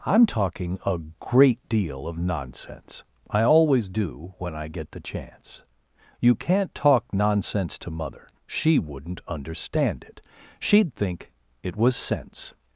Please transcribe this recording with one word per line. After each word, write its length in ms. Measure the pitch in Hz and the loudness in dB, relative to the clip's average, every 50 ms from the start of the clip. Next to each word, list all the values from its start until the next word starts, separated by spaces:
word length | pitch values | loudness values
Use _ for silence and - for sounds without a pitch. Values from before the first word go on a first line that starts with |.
| - | 0
"I'm 220 | 120 165 233 240 | 4 6 6 6
talking 540 | - - 113 101 90 - - 90 87 90 - - | 6 4 0 0 0 0 -4 -4 -4 -4 -4 -2
a 140 | 101 92 85 78 78 - _ | -2 -2 -2 -4 -10 -14 _
great 400 | - - 120 127 143 139 117 _ _ _ | -8 2 6 6 6 6 6 _ _ _
deal 380 | 113 107 95 76 67 67 71 | 0 0 0 -2 -4 -6 -8
of 100 | 82 82 | -8 -4
nonsense; 840 | 85 87 90 85 76 67 64 62 - - - - - _ - - - - _ _ _ _ - | -2 -2 -2 -2 -2 -4 -8 -12 -14 -14 -14 -16 -16 _ -18 -18 -18 -18 _ _ _ _ -4
I 140 | - 107 113 | 0 0 4
always 440 | 120 151 160 160 151 139 127 107 | 4 6 4 6 4 2 2 0
do 460 | 95 92 110 104 78 62 67 82 92 - _ | 0 -2 -2 -2 -2 -4 -8 -12 -14 -10 _
when 160 | 90 87 78 | -8 -6 -4
I 120 | 78 78 | -6 -8
get 240 | 78 78 87 78 _ | -6 -6 -8 -8 _
the 80 | - - | -10 -12
chance. 640 | - - - 90 - - - - _ - - - _ _ _ _ _ _ _ _ _ _ _ _ | -12 -8 -8 -8 -8 -8 -18 -20 _ -20 -20 -20 _ _ _ _ _ _ _ _ _ _ _ _
You 140 | - 120 120 | 4 4 4
can't 400 | - - - 180 202 196 - _ | 4 2 0 0 0 0 -4 _
talk 400 | - - 147 139 117 _ _ - | 0 4 4 4 4 _ _ -2
nonsense 640 | 98 104 107 104 104 92 - - 104 95 80 - | 0 2 2 2 0 0 0 -2 -2 -2 -2 -6
to 140 | - - 87 | -10 -10 -8
mother; 360 | 82 80 76 69 - - - _ _ _ _ | -6 -6 -6 -8 -10 -14 -20 _ _ _ _
she 320 | _ - - - 156 165 135 | _ -10 -2 0 2 2 2
wouldn't 420 | 85 76 69 67 71 85 90 - - | 0 -2 -10 -10 -8 -8 -10 -10 -6
understand 760 | - 85 73 67 80 82 - - - - 156 143 113 80 65 - | -8 -6 -6 -6 -8 -10 -10 -10 -4 -2 0 0 0 -2 -6 -12
it. 160 | - - - _ _ _ - - - - _ | -18 -20 -20 _ _ _ -20 -20 -20 -18 _
She'd 360 | - - - 208 214 147 _ | 0 4 4 4 4 2 _
think 360 | - 104 92 90 - - _ _ _ _ _ _ _ | -4 -4 -4 -4 -8 -12 _ _ _ _ _ _ _
it 140 | - 92 85 | -8 -6 0
was 200 | 104 113 127 123 | 2 2 2 2
sense. 600 | - - - 104 80 67 - - - - - - _ _ _ _ | 0 -4 -4 -4 -4 -4 -12 -16 -16 -16 -16 -16 _ _ _ _